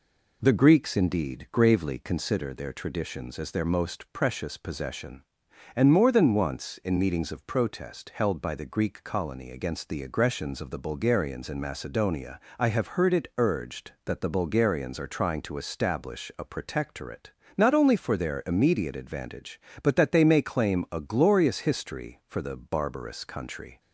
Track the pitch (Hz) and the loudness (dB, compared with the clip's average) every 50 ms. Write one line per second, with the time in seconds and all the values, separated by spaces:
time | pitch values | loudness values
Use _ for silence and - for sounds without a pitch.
0 | _ _ _ _ _ _ _ _ 107 131 120 90 127 151 165 147 - - - 101 | _ _ _ _ _ _ _ _ 4 4 6 8 8 8 8 8 4 0 2 2
1 | 92 85 85 85 78 67 64 - - _ - 117 117 113 113 95 82 73 65 62 | 2 4 2 0 -2 -2 -6 -10 -12 _ 4 6 8 8 6 4 2 -4 -6 -6
2 | _ - 90 80 - - 110 90 76 69 65 60 69 69 67 - - 82 67 82 | _ -2 -2 -2 0 -2 -2 -2 -2 -6 -8 -6 -8 -8 -8 -6 -8 -4 -4 -4
3 | 76 - - 73 62 64 65 - 78 - - 92 80 85 87 87 87 85 - - | -6 -6 -8 -10 -10 -10 -8 -8 -10 -6 -4 -2 0 0 2 0 0 -2 -6 -12
4 | - _ _ - 151 123 - - - 73 - - - - 76 69 73 67 65 - | -16 _ _ -2 -2 -2 -2 -4 -8 -8 -10 -10 -10 -10 -6 -6 -6 -6 -6 -10
5 | - 73 65 69 _ _ _ _ _ _ _ - - - - 117 131 139 151 180 | -12 -14 -14 -16 _ _ _ _ _ _ _ -20 -20 -10 0 4 6 6 8 8
6 | 226 262 233 233 180 127 101 104 95 73 65 - - - - - _ 92 92 87 | 6 6 6 6 6 6 6 4 2 0 -2 -6 -10 -12 -14 -8 _ 0 0 2
7 | 95 95 87 85 80 - 80 69 _ - - 131 120 110 - - 69 60 - - | 2 2 0 0 -2 -4 -6 -12 _ -4 -2 -2 -2 -2 -4 -8 -12 -14 -14 -18
8 | - - - - 113 104 92 76 - 85 76 71 76 64 - 107 107 101 _ - | -20 -18 -4 -2 0 0 0 -2 -4 -6 -6 -6 -8 -4 0 0 0 0 _ -10
9 | _ - - 104 85 73 65 65 65 64 64 65 - 85 85 - - _ 82 73 | _ -6 -4 -4 -4 -4 -8 -10 -12 -12 -8 -4 -4 -4 -4 -4 -6 _ -6 -6
10 | 67 65 - - 117 127 - - - 71 67 - 78 65 73 71 65 78 76 69 | -6 -6 0 0 0 0 0 -2 -6 -6 -6 -8 -8 -8 -8 -8 -6 -6 -4 -2
11 | 107 120 120 101 80 69 65 62 67 - 71 71 69 69 67 - - 73 67 113 | 0 2 2 2 0 -2 -6 -8 -8 -8 -6 -6 -6 -6 -8 -8 -10 -4 -2 0
12 | 107 95 82 69 64 62 64 - _ - - - 123 117 101 113 101 - - 180 | 0 0 -2 -4 -6 -10 -14 -18 _ -20 -6 -2 -2 0 0 -2 -4 -2 -2 0
13 | 180 185 175 170 127 - _ - 120 107 82 67 60 64 - - _ - _ _ | 0 2 2 0 -2 -4 _ 0 0 2 0 -2 -6 -10 -14 -14 _ -18 _ _
14 | _ - 87 - - 82 76 95 87 80 87 113 117 107 87 73 65 64 65 73 | _ -6 -4 -4 -4 -2 0 0 -2 2 2 2 2 2 0 -2 -4 -8 -8 -8
15 | 71 69 - - 107 87 78 76 - - 73 71 - - - _ 117 95 82 73 | -10 -10 -4 -2 -2 -2 -2 -4 -6 -6 -8 -8 -8 -10 -4 _ -2 -2 -2 -4
16 | - 65 - - - - - - 76 _ - 73 - - - 151 147 _ _ - | -6 -10 -12 -12 -14 -14 -12 -12 -12 _ -10 -10 -10 -4 -4 -6 -6 _ _ -14
17 | 69 60 57 - _ - _ _ _ - _ - 202 247 285 302 294 269 247 - | -12 -12 -12 -14 _ -20 _ _ _ -10 _ 2 4 4 6 6 6 6 4 4
18 | - - 113 85 85 78 71 67 - - 87 95 127 165 175 - 85 71 62 67 | 2 0 0 0 0 -2 -2 -4 -2 -2 2 4 4 4 4 2 -2 -4 -6 -8
19 | 64 - - 69 64 62 - 65 - - - _ _ - - - - 147 139 - | -8 -8 -8 -8 -8 -8 -12 -14 -14 -16 -18 _ _ -20 -18 -2 -2 2 4 4
20 | 160 - - 165 160 156 160 151 127 - - 135 113 101 95 90 85 _ - 82 | 2 4 6 6 8 8 6 4 2 0 0 0 2 2 2 0 -2 _ -6 -8
21 | 76 71 107 117 156 202 208 190 170 131 - - - 160 131 - - - 71 65 | -6 -2 2 4 4 4 6 4 4 2 0 0 -2 -2 -2 -2 -6 -10 -10 -10
22 | 60 58 60 _ _ _ - 98 71 67 65 64 62 - - 78 73 71 62 67 | -10 -12 -14 _ _ _ -6 -6 -6 -6 -8 -10 -6 -4 -2 -2 -2 -2 -4 -8
23 | 60 58 58 - - - - - 64 62 - - - 62 - _ _ _ | -10 -10 -12 -12 -14 -10 -10 -10 -10 -10 -10 -12 -14 -16 -18 _ _ _